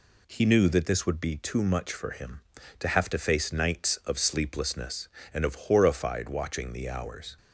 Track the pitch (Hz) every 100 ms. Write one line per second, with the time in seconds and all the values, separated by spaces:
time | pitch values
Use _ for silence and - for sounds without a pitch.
0 | _ _ _ - 110 113 92 90 85 95
1 | - 80 85 76 - 120 101 87 - -
2 | - - 62 60 _ - - - 85 92
3 | - 92 - 78 - 78 82 85 - -
4 | - 73 - 82 73 73 71 - 62 -
5 | - - - 80 73 - - 104 92 -
6 | 64 60 67 71 71 - 62 60 64 64
7 | 57 - - - _